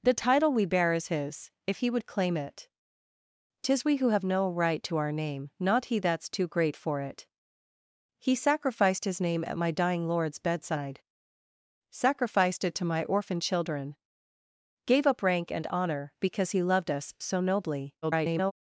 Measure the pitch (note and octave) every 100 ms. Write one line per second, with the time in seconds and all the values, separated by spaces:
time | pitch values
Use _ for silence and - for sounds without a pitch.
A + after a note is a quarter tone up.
0 | A#3+ B3 A#3+ C4+ D#4 B3 F#3 F3+ E3+ E3
1 | - D#3 C#3+ - - _ - G3 A#3+ A#3+
2 | - - F3+ E3 C#3 - - _ _ _
3 | _ _ _ _ _ _ - C4 D4 C#4
4 | B3+ G#3 F#3 F#3+ F#3+ F3 E3 D#3+ - D#3+
5 | D3+ D3+ D#3 C#3 C#3+ _ F#3 A#3 - A3+
6 | F#3 E3 - - F3+ F3 D#3+ - E3 C#3+
7 | C#3 - - _ _ _ _ _ _ _
8 | _ _ - B3+ C#4+ D4+ C#4 - G3 F#3+
9 | G3 F3+ F3 E3+ - D#3+ E3+ D#3+ F3+ F3
10 | E3 E3+ D#3+ - E3+ E3+ - D3+ C#3 C#3
11 | _ _ _ _ _ _ _ _ _ -
12 | B3+ C#4+ A#3 - F#3 F#3 F3+ - F3 D#3+
13 | - G3+ - F3 - F3 E3+ D3 C#3 D3
14 | _ _ _ _ _ _ _ _ - C4
15 | C#4+ B3+ F#3+ F3+ E3+ E3 D#3 F3+ F3+ C#3+
16 | C#3+ _ F#3+ - F#3 F#3+ F3+ F#3 F3 C#3+
17 | - - - F#3 F#3 G3 F3 C#3+ C#3 _
18 | D#3+ D#3+ D#3 E3 F#3+ -